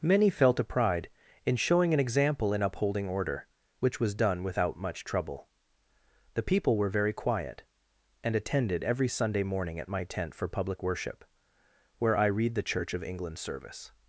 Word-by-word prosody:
Many 195 +4 +6
felt 130 -6 +5
a - - +4
pride 95 -9 0 0.3
in 125 - +2
showing 175 +7 +4
an 155 - +5
example 135 -4 +2
in 105 - -1
upholding 100 +1 -1
order, 95 +1 -3 0.3
which 130 0 +1
was 110 -4 +1
done 100 -5 +1
without 90 -2 -1
much - - -6
trouble. - - -4 0.9
The - - +1
people 185 - +2
were 105 -1 +2
very 105 +2 +1
quiet - - -3 0.6
and 115 -1 0
attended 110 - 0
every 125 +2 +1
Sunday 110 -4 0
morning 95 -4 -3
at 85 - -8
my 95 -2 -2
tent - - -5
for - - -4
public 95 0 -4
worship, 90 -1 -4 0.7
where 115 -2 +3
I 105 - +5
read 110 +3 +1
the 105 - 0
Church 90 -2 -2
of 90 - -4
England 90 -3 -7
service. - - -9
105 Hz, 175 wpm, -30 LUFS, 95-125 Hz, 0.9 s, Many